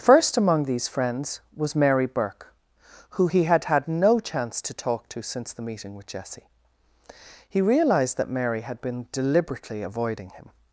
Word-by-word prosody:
First 275 +6 +8
among 175 - +4
these 125 -3 -2
friends 130 +2 -3
was 150 0 -3
Mary 135 -3 +4
Burke, 105 -5 -5 0.6
who 185 - +2
he 180 0 +3
had 165 0 +3
had 145 -3 +2
no 195 +8 +4
chance 120 - -4
to - - -6
talk 120 -3 -4
to 115 - -9
since 120 +2 -7
the - - -13
meeting 110 -3 -9
with 100 0 -17
Jessie. - - -12 1.0
He 195 - 0
realised 215 - +3
that - - -3
Mary 120 -3 -2
had 115 0 -10
been 125 -1 -7
deliberately 135 -5 -1
avoiding 105 0 -5
him. - - -21
130 Hz, 170 wpm, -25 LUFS, 115-165 Hz, 1.0 s, First